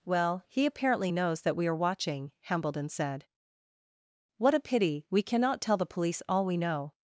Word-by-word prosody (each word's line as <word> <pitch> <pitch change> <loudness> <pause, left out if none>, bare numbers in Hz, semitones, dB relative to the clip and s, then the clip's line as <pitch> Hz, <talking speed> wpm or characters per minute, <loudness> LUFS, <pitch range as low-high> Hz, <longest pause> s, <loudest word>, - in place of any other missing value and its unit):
"Well, 175 0 +1
he 265 +2 +1
apparently 255 -9 +1
knows 175 -2 0
that 160 -2 +1
we 170 0 0
are 165 - +1
watching," 160 -5 -2 0.2
Hambledon 150 -4 -2
said. 145 -3 -4 1.1
"What 265 +6 +5
a 305 - +4
pity 180 - 0
we 200 +2 +4
cannot 245 +5 +1
tell 210 -2 +3
the 180 -2 -1
police 170 0 -2
all 190 +1 +2
we 180 -2 -1
know." 155 -4 -2
175 Hz, 180 wpm, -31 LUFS, 160-200 Hz, 1.1 s, What